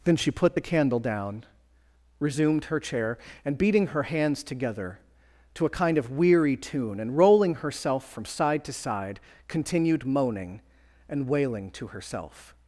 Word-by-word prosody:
Then 170 -1 +5
she 150 - +1
put 175 +2 +2
the - - +1
candle 145 -8 +2
down, 105 -2 -5 0.7
resumed 150 +1 +1
her 155 - -2
chair, 115 -4 -3 0.3
and 140 0 -2
beating 205 +2 +4
her 150 -3 -2
hands 150 -1 -1
together 115 -10 -6 0.6
to 160 - 0
a - - +2
kind 170 -2 +1
of 130 -5 0
weary 165 -1 +5
tune, 125 -8 -6
and 120 +6 -5
rolling 195 -1 +7
herself 135 -3 -3
from 115 -4 -12
side 150 +2 0
to 140 - -9
side, 100 -4 -6 0.3
continued 165 -2 0
moaning 110 -8 -2 0.5
and 140 -3 -3
wailing 125 -9 -1
to - - -11
herself. - - -12
140 Hz, 155 wpm, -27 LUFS, 115-155 Hz, 0.7 s, rolling